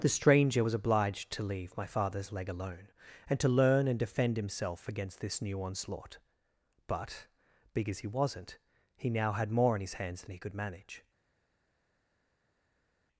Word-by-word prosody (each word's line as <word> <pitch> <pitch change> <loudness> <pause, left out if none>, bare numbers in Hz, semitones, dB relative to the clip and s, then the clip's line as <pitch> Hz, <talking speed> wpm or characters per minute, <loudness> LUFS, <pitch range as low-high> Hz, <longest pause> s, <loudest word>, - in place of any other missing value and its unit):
The 150 - +5
stranger 140 -4 +7
was 115 0 +2
obliged 105 -3 +1
to 110 - -3
leave 95 -3 -6
my 100 - -4
father's 100 -1 -2
leg 95 -2 -6
alone 95 +1 -8 0.4
and 140 - +1
to 140 - +5
learn 135 +1 +6
and 120 -2 +1
defend 120 +1 +1
himself 95 -4 -4
against 100 -3 -6
this 105 0 -3
new 100 -2 -4
onslaught; 95 0 -7 0.7
but, - - -6 0.5
big 110 -1 -1
as 100 - -4
he - - -8
wasn't, 125 -4 -3 0.4
he 125 - -2
now 110 -2 +1
had 110 0 -2
more 120 0 +5
on 100 - -3
his 95 - -7
hands 90 -2 -7
than 95 - -15
he 90 - -11
could 100 +1 -10
manage. 100 -2 -8
105 Hz, 165 wpm, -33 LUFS, 95-115 Hz, 0.7 s, stranger